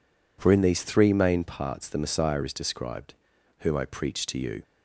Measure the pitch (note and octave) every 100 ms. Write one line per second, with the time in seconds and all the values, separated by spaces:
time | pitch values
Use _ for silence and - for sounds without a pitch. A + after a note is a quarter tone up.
0 | _ _ _ _ F#2+ G2+ F#2 E2+ - -
1 | G#2 G2 F#2 F2 F2 - C#2 - - D2
2 | D2+ - D#2+ C#2+ C2+ - - - B1 A1
3 | - _ _ _ _ _ E2+ D2 C2 -
4 | C#2+ - - C2 B1+ G#1 - _